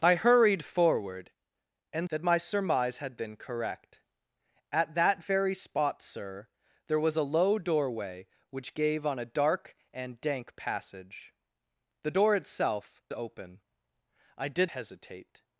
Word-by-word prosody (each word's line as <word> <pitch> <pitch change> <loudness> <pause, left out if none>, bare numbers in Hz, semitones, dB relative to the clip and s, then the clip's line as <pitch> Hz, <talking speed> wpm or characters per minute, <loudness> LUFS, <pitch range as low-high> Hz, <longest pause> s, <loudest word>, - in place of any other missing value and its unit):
I 175 +1 +8
hurried 215 - +6
forward 100 - +1 0.6
and 170 +3 -2
that 155 0 -3
my 175 -1 +4
surmise 170 -9 +2
had 135 -3 -7
been 110 -2 -7
correct. 115 +1 -7 0.7
At 165 -1 +1
that 175 +4 +3
very 195 -1 +1
spot, 150 -5 -2
Sir, 100 +2 -7 0.4
there 155 -1 +1
was 160 0 +1
a 155 - +3
low 175 +9 +3
doorway 120 - -2 0.2
which 135 -1 -7
gave 150 0 0
on 140 -3 0
a 120 - -5
dark 150 +9 0 0.2
and 125 -2 -9
dank 140 -5 -4
passage. 95 0 -7 0.7
The 150 - -2
door 205 +5 +5
itself 105 - -2
open. 100 -5 -9 0.8
I 135 - -3
did 180 +4 +1
hesitate. - - -11
150 Hz, 135 wpm, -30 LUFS, 120-175 Hz, 0.8 s, I